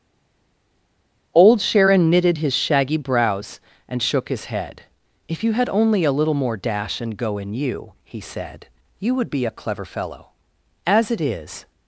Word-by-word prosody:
Old 205 +6 +8
Sharon 195 -5 +5
knitted 175 -2 +3
his 150 -4 -1
shaggy 140 +2 +2
brows 120 -8 -1 0.3
and 125 -1 -5
shook - - 0
his - - -5
head. - - -7 0.5
"If 165 +7 -4
you 225 - +2
had 250 +2 0
only 215 -3 +2
a 145 - +3
little 155 +3 +1
more 125 -6 -2
dash 105 +1 -4
and 115 -2 -6
go 110 -3 -4
in 100 +1 -8
you," 130 +1 -5
he - - -12
said, - - -11 0.3
"you 235 +6 -1
would 250 -3 -2
be 135 -4 -2
a 110 -1 -6
clever - - -6
fellow. - - -9 0.6
As 215 +4 +3
it 230 - -2
is 85 - -5
150 Hz, 165 wpm, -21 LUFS, 120-195 Hz, 0.6 s, Old